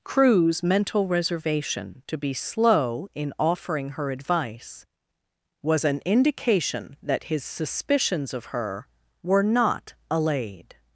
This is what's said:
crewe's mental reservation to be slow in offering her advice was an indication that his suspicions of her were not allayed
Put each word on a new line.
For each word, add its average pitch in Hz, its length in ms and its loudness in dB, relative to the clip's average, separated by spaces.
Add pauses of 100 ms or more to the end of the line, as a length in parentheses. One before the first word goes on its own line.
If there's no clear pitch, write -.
crewe's 196 600 4
mental 196 440 2
reservation 156 1000 -2
to 156 100 -4
be 143 160 -4
slow 160 800 0
in 147 240 -4
offering 151 540 -2
her 139 180 -4
advice 135 760 -4 (760)
was 156 240 0
an 143 200 2
indication 202 1000 0
that 139 220 -2
his 151 180 -2
suspicions - 920 -2
of 123 120 -8
her 107 420 -6 (340)
were 196 220 4
not 220 500 2 (160)
allayed 139 680 -2 (200)